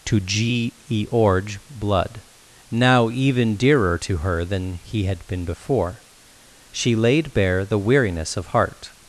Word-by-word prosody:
To 110 - +2
G 115 +5 -1 0.2
eorge 105 -3 +1
Blood, 105 - -2 0.5
now 125 0 +5
even 125 -2 +1
dearer 120 -7 +3
to 95 +1 -4
her 85 0 -2
than 90 -2 -5
he 105 -4 -4
had 95 -3 -5
been 90 -3 -6
before, 85 - -3 0.7
she 120 -2 +1
laid 130 +6 +2
bare 95 -2 +1
the 110 +2 0
weariness 100 - +1
of - - -6
heart. - - -1
105 Hz, 140 wpm, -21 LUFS, 95-120 Hz, 0.7 s, now